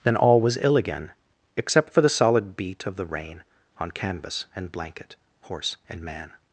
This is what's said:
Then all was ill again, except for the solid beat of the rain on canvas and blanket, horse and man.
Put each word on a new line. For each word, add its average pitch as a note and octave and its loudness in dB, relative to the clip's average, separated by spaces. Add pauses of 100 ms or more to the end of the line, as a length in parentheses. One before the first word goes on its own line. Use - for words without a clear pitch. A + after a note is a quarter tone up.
Then A#2 2
all A#2+ 6
was A#2+ 0
ill C#3 4
again, D#2 -4 (440)
except - 2
for D#3+ 6
the D3 4
solid A2+ 2
beat F#2 -8
of F#2+ -6
the F#2+ -6
rain D#2+ -10 (360)
on E2+ -6
canvas F2 -8 (100)
and F2+ -10
blanket, E2 -12 (260)
horse - -10 (120)
and E2+ -12
man. D#2 -12 (220)